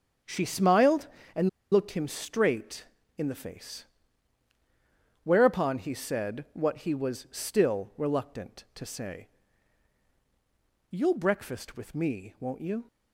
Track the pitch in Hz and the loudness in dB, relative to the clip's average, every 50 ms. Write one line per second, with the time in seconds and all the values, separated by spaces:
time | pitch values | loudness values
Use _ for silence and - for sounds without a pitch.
0 | _ _ _ _ _ - - - 175 - - - 190 185 180 202 254 285 320 302 | _ _ _ _ _ -10 -4 -4 -4 -4 0 2 4 6 8 8 8 6 6 4
1 | - - - - - - _ 160 175 185 _ _ _ _ 202 202 202 - - 180 | -2 -8 -20 -20 -20 -8 _ 0 0 0 _ _ _ _ 4 4 4 2 -6 -6
2 | 151 139 - - - - - 226 220 175 123 110 - - - - - _ _ _ | -6 -6 -6 -10 -10 -6 0 2 2 2 2 0 -6 -12 -16 -16 -16 _ _ _
3 | _ _ _ - 151 139 127 - - 85 82 - - - - - - _ _ _ | _ _ _ -4 -4 -4 -4 -6 -10 -12 -12 -12 -16 -16 -16 -16 -18 _ _ _
4 | _ _ _ _ _ _ _ _ _ _ _ _ _ _ _ _ _ _ _ _ | _ _ _ _ _ _ _ _ _ _ _ _ _ _ _ _ _ _ _ _
5 | _ _ _ _ _ 156 170 202 247 254 - 190 160 135 131 117 95 147 127 - | _ _ _ _ _ 4 6 8 6 6 6 2 0 0 0 -2 -4 -6 -8 -8
6 | - - 143 117 104 104 107 135 147 _ _ 170 156 151 - 147 - 175 147 135 | -6 -4 -4 -2 -2 -4 -6 -8 -12 _ _ 0 0 0 0 0 -4 -4 -4 -2
7 | 135 131 123 - - _ - - - - - 220 175 127 107 98 95 - _ - | -2 -4 -4 -6 -12 _ -12 -10 -10 -2 2 4 4 4 2 -2 -6 -10 _ -4
8 | 147 147 143 139 - - _ 117 95 - _ - - _ _ - 123 - - - | -2 0 0 -2 -2 -4 _ -12 -12 -12 _ -20 -20 _ _ -14 -12 -12 -10 -8
9 | 117 98 87 90 - _ _ _ _ _ _ _ _ _ _ _ _ _ _ _ | -8 -8 -8 -12 -14 _ _ _ _ _ _ _ _ _ _ _ _ _ _ _
10 | _ _ _ _ _ _ _ _ _ _ _ _ _ _ _ _ _ _ - 180 | _ _ _ _ _ _ _ _ _ _ _ _ _ _ _ _ _ _ -6 -2
11 | 269 359 349 240 165 190 202 202 - - 127 - - - - - 107 - - 147 | 0 0 0 2 2 0 0 0 -4 -12 -10 -10 -10 -14 -14 -14 -14 -8 -4 -2
12 | 165 156 117 95 92 104 - _ 131 127 131 - 151 175 202 233 233 - _ _ | -2 -2 -2 -4 -8 -16 -14 _ -8 -8 -6 -6 -6 -6 -6 -6 -8 -12 _ _
13 | _ _ | _ _